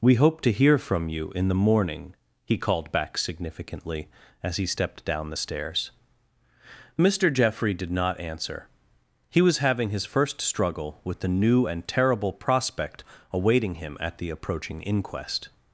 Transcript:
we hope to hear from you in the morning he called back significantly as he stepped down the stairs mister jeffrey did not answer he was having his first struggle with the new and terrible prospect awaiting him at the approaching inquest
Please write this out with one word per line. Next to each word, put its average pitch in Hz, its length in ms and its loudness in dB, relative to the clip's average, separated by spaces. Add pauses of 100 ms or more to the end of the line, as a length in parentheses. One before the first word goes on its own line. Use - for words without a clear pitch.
we 127 120 8
hope 156 260 4
to 120 100 4
hear 135 280 4
from 85 300 -2
you 80 240 -4
in 92 140 0
the 92 140 4
morning 87 540 2 (280)
he 110 140 0
called 85 340 -2
back 78 280 -2
significantly 82 880 -6 (320)
as 87 160 -4
he 98 80 0
stepped - 400 -4
down 78 240 -2
the 78 80 -8
stairs 78 560 -6 (1040)
mister 180 340 2
jeffrey 113 440 2
did 87 180 -6
not 90 280 -2
answer 80 500 -10 (600)
he 175 120 4
was 180 160 4
having 123 320 0
his 101 160 -4
first - 340 0
struggle 80 640 -2
with 92 160 -6
the 95 80 -2
new 113 380 4
and 85 200 -6
terrible 117 460 0
prospect - 720 -4 (260)
awaiting 104 440 2
him 78 260 -10
at 82 200 -6
the 87 100 -6
approaching 80 500 -6
inquest 95 720 -6 (240)